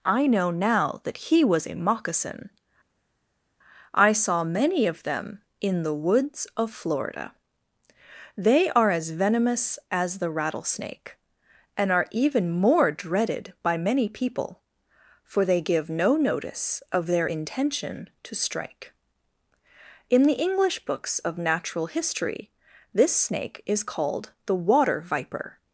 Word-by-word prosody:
I 270 +4 +3
know 200 -10 +3
now 205 +6 +1
that - - -7
he 325 0 +4
was 165 - +2
a - - -9
moccasin. 215 +5 -2 1.4
I 205 +2 +7
saw 185 -6 +2
many 255 - +1
of 165 -1 -5
them 205 -1 -5 0.2
in 185 -4 -1
the 155 -1 -2
woods 250 - 0
of 225 0 -2
Florida. - - -5 1.0
They 245 - +5
are 235 -4 +5
as 165 -3 -1
venomous 235 - +1
as 180 +1 -1
the 175 -2 -2
rattlesnake, 155 -1 -5 0.6
and 200 -2 +1
are 180 -1 +3
even 240 - +1
more 245 - +4
dreaded 190 +1 -3
by 170 -1 +1
many 220 +7 +1
people, 245 +4 -5 0.6
for 195 -2 0
they 180 -2 +2
give 165 -1 0
no 170 - +2
notice 310 - -2
of 175 -2 0
their 175 -2 +1
intention 260 - -4
to - - -11
strike. - - -4 1.2
In 250 +2 +6
the 285 -2 +4
English 380 +1 +1
books - - -3
of 170 - -5
natural 165 0 -1
history 325 - -3 0.4
this - - +4
snake - - -1
is 210 0 +1
called - - -4 0.2
the 195 - +1
water 275 - +3
viper. - - -6
205 Hz, 135 wpm, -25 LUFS, 175-255 Hz, 1.4 s, I